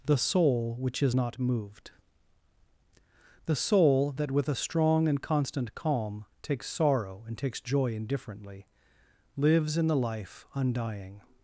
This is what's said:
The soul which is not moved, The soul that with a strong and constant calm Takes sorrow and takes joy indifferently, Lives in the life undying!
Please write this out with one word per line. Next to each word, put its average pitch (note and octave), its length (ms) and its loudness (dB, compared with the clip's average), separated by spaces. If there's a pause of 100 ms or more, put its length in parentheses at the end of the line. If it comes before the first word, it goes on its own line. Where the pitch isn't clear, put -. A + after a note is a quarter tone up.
The D3 120 4
soul B2 600 2
which B2+ 240 -2
is B2+ 120 2
not B2 260 -2
moved, A#2 520 -2 (1600)
The D#3 100 0
soul C#3+ 600 4
that D3 140 -2
with C#3 180 2
a C3+ 60 0
strong D#3+ 520 2
and C#3+ 140 2
constant C#3+ 540 -2
calm G#2+ 500 -2 (180)
Takes - 260 -6
sorrow A2 580 0
and A2+ 120 -6
takes C3 220 -4
joy B2+ 340 0
indifferently, G#2+ 720 -8 (720)
Lives D3+ 400 2
in D#3+ 100 2
the D#3 100 2
life A2+ 580 -4
undying! A2+ 680 -2 (220)